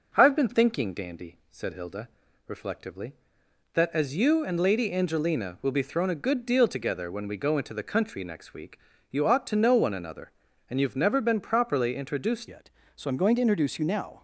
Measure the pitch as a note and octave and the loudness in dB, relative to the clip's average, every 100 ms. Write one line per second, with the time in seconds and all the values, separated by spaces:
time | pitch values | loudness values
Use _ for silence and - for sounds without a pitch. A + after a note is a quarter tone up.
0 | _ - C4+ C#4 B3+ - A#3 F#3 G#2+ F2 | _ 6 6 6 2 4 2 2 -4 -4
1 | F2+ E2+ E2+ _ _ - G2 F2 F2 F#2+ | -8 -8 -12 _ _ -8 -8 -6 -8 -8
2 | A#2+ _ _ _ - G#2 G#2 F#2 F#2 F#2 | -12 _ _ _ -12 -8 -8 -8 -10 -10
3 | A#2 - _ _ _ _ _ - E3 E3 | -12 -12 _ _ _ _ _ 0 0 0
4 | C#3 D3 C4 D#4+ A#3+ F3 F#3 A3 A3 F3+ | -2 0 2 2 0 0 2 2 0 0
5 | F3+ D#3+ E3 D3+ F#2+ F2 C3+ C3+ C3 E3+ | 0 0 0 -2 -4 -4 -2 0 -2 -2
6 | F#3 D#3 A#3 C4+ A#3+ B3+ A#3+ A#2+ A2 F2+ | -2 -2 -2 -2 0 2 2 2 -2 -2
7 | F2 G2 G#2 G#2 C#3 D3+ - G#2+ - - | -4 -6 -6 -2 0 -2 -2 -8 -2 -2
8 | A3 G#2 F2+ E2 - D#2 D#2+ - _ _ | -2 -6 -8 -10 -14 -14 -14 -18 _ _
9 | _ C#3 D3+ C4 - G#3+ A3+ B3+ C3 G2 | _ -2 2 2 0 0 4 4 2 -2
10 | E2+ D2+ - _ _ _ _ C3 C#3 C3 | -8 -12 -16 _ _ _ _ -2 -2 2
11 | F3+ C4+ A#3 A3 - A#3 A#3+ C3+ A#2+ B2+ | 0 2 0 -2 0 0 2 0 0 -2
12 | C3+ C#3+ F#3+ A#3+ - - - _ _ - | -4 -2 -2 -4 -8 -18 -20 _ _ -8
13 | C#3+ C3 F#3+ A#3 A#3+ F#3+ C#3+ - D#3 G3+ | -4 2 4 4 4 2 0 0 -2 -2
14 | F2+ - | -6 -12